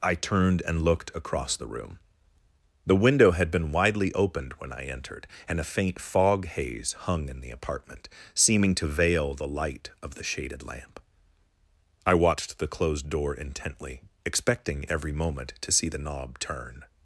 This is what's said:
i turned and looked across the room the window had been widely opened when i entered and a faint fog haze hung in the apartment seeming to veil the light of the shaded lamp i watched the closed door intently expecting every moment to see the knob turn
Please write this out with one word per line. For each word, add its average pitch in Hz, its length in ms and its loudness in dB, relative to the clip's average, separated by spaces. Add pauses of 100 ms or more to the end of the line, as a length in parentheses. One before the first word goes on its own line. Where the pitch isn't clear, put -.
i 90 120 2
turned 92 480 2
and 82 180 -2
looked 82 340 0
across 69 400 -4
the 62 120 -10
room 53 320 -10 (880)
the 95 80 8
window 120 360 8
had 82 200 0
been 80 200 0
widely 98 420 2
opened 73 400 0
when 65 200 -12
i 67 140 -10
entered 65 400 -12 (200)
and 85 120 -2
a - 140 -6
faint 95 260 0
fog 95 480 2
haze 62 460 -6
hung 80 360 -4
in 64 120 -12
the 60 100 -14
apartment - 580 -10 (240)
seeming 101 420 4
to 85 120 -2
veil 76 480 2
the 73 120 -6
light 73 440 -6 (100)
of 69 140 -12
the - 80 -12
shaded 67 400 -8
lamp - 360 -14 (1040)
i 90 120 6
watched 85 420 2
the 78 100 -2
closed 76 420 -2
door 73 260 -2
intently 69 680 -10 (240)
expecting - 640 -2
every 78 220 -2
moment 71 500 -4
to - 100 -4
see - 180 2
the 73 100 -6
knob 69 400 -8
turn 62 460 -10 (200)